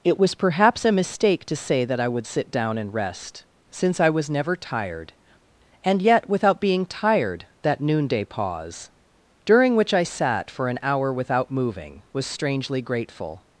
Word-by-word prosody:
It 175 - +3
was 190 -2 +4
perhaps 205 +6 +4
a 225 - +5
mistake 190 -1 +1
to 155 - -4
say 130 -3 0
that 125 0 -3
I 120 - +1
would 120 -2 -4
sit 115 - -4
down 110 -1 -2
and 105 -2 -7
rest, 95 -7 -7 0.2
since 180 -2 -1
I 160 -2 +6
was 160 -1 -1
never 150 +5 -1
tired: 95 - -7 0.7
and 190 +1 +2
yet 230 +2 +5
without 200 -1 +3
being 185 -2 +1
tired, 175 - 0 0.2
that 145 -4 0
noonday 145 -6 0
pause, 80 -4 -8 0.6
during 245 +3 +6
which 215 -1 +2
I 180 -3 +4
sat 170 - -2
for 130 -2 -4
an 125 0 -4
hour 135 0 0
without 130 0 -2
moving, 100 - -5
was 135 -1 -3
strangely 135 -2 -3
grateful. 120 -2 -7
140 Hz, 170 wpm, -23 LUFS, 120-185 Hz, 0.7 s, I